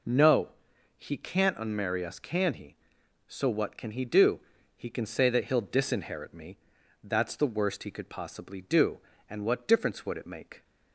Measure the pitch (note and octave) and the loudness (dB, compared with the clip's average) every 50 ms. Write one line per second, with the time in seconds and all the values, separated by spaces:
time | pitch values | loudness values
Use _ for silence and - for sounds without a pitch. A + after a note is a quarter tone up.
0 | _ A#2+ A#2+ C3+ D3+ D#3 C#3+ G#2+ F2+ - - _ _ _ _ _ _ _ _ _ | _ 0 4 6 8 8 8 6 2 -2 -12 _ _ _ _ _ _ _ _ _
1 | - - D3 - - - - F#3 F#3+ G3 - - A2 A2 G#2+ G#2 G2+ F#2 F2+ F#2 | -8 -8 -8 -8 -6 -4 0 2 2 2 0 -2 -4 -4 -2 -2 -2 -2 -2 -2
2 | F2+ E2+ - - - - D#3 F3+ F#3+ E3+ A2 E2+ E2 C#2+ - _ _ _ _ _ | -4 -6 -8 -12 -10 -4 -2 0 0 0 -2 -4 -12 -18 -20 _ _ _ _ _
3 | _ _ _ _ _ _ - - - C3 G#2+ G#2 G#2+ - - - - A2 G#2 B2 | _ _ _ _ _ _ -6 0 0 0 2 0 -2 -4 -4 -10 -10 -8 -6 -6
4 | C3 A#2+ - F#3 G3 B2+ F2 - _ _ _ _ _ _ _ _ - A#2+ - B2+ | -6 2 4 6 6 6 4 0 _ _ _ _ _ _ _ _ -12 -8 -4 -4
5 | A2+ - - - C3 B2+ A2+ B2 - - C3 B2 G#2 - - C3 C3+ - C3+ G#2 | -6 -2 2 2 2 4 4 2 0 2 -2 -2 -2 2 0 0 2 2 -2 -4
6 | E2+ - E2+ D2+ D2 - - E2 D#2+ E2+ G2 _ _ _ _ _ _ _ _ _ | -4 -6 -10 -10 -10 -12 -12 -14 -12 -14 -14 _ _ _ _ _ _ _ _ _
7 | - G2+ A2 A2 A#2 - - - D3+ B2+ G#2+ G#2+ G#2 G2+ - - - G#2 - - | -6 -2 0 0 0 0 0 -2 -2 0 2 0 0 0 -2 -4 -10 -10 -8 -8
8 | F#2+ _ - - F2 E2 - - F#2 - G2+ F#2+ F#2 _ D#3+ E3 C3 F2 D#2 - | -10 _ -8 -10 -10 -8 -10 -14 -12 -10 -12 -12 -6 _ 4 4 4 4 0 -8
9 | _ _ _ _ _ _ G#2+ G#2 G2+ G#2+ B2 B2 - - A3+ A3 - B2 G2 - | _ _ _ _ _ _ -8 -4 0 0 -2 -2 4 2 2 2 2 -4 -4 -4
10 | - G2+ F2 E2 - F2 F2+ D#2+ - _ - - _ _ _ _ _ _ | -8 -8 -8 -8 -8 -10 -12 -12 -14 _ -20 -20 _ _ _ _ _ _